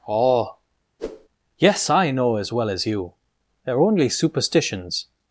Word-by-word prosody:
Oh, 115 Hz, +1 st, +1 dB, 1.0 s
yes, 200 Hz, +4 st, +4 dB
I 185 Hz, -7 st, +3 dB
know 125 Hz, -3 st, 0 dB
as 100 Hz, +2 st, -6 dB
well 115 Hz, -2 st, -1 dB
as 95 Hz, 0 st, -3 dB
you 100 Hz, -5 st, -5 dB, 0.5 s
They're -, -, -1 dB
only 180 Hz, -, +3 dB
superstitions. 145 Hz, -, -1 dB
120 Hz, 125 wpm, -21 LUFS, 105-155 Hz, 1.0 s, yes